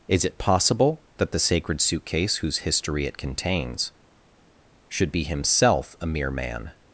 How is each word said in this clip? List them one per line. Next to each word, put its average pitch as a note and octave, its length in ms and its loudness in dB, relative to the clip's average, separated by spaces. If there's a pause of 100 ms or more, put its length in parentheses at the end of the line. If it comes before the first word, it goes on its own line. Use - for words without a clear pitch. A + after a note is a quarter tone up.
Is F#2 180 4
it - 140 -4
possible A#2+ 640 2 (140)
that - 140 0
the E2 80 0
sacred E2 420 0
suitcase, E2 560 0
whose D#2+ 220 -2
history D2+ 460 -2
it - 120 -6
contains, C#2 760 -4 (960)
should E2+ 240 -2
be E2 120 0
himself D2 760 0
a E2+ 60 -6
mere D2 260 -2
man A#1+ 400 -6 (220)